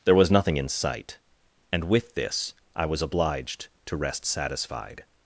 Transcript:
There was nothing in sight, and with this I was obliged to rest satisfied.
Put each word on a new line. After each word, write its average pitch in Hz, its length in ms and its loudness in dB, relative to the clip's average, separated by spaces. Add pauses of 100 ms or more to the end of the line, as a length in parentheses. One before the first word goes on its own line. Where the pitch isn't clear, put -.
There 92 100 8
was 92 160 8
nothing 95 260 4
in 69 120 -4
sight, - 480 -6 (540)
and 87 120 -2
with 107 320 0
this - 380 -6 (220)
I 82 100 -2
was 78 160 -2
obliged 78 680 -2 (180)
to - 100 -6
rest 71 300 -6
satisfied. - 800 -8 (220)